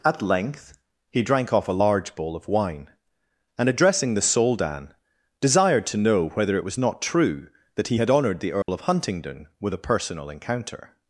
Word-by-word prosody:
At 155 -6 +1
length 95 - -3 0.3
he 125 - +1
drank 125 +1 0
off - - +3
a 95 +1 +1
large 105 -2 +1
bowl 80 +1 -6
of 85 - -18
wine, 95 -9 -2 0.7
and 120 +2 +1
addressing 155 - +4
the 100 - -1
Soldan, 80 - +1 0.5
desired 185 +8 +5
to 105 - -2
know 105 -7 +2
whether 100 +3 0
it - - -2
was 95 +6 -7
not 125 -2 -1
true 160 - 0 0.3
that - - -2
he 120 - 0
had 115 +1 +1
honoured 130 - +3
the - - -4
Earl 100 -2 -2
of - - -8
Huntingdon 90 - -3
with - - -4
a - - -8
personal 75 -5 -2
encounter. 115 +11 -8
105 Hz, 185 wpm, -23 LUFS, 85-125 Hz, 0.7 s, desired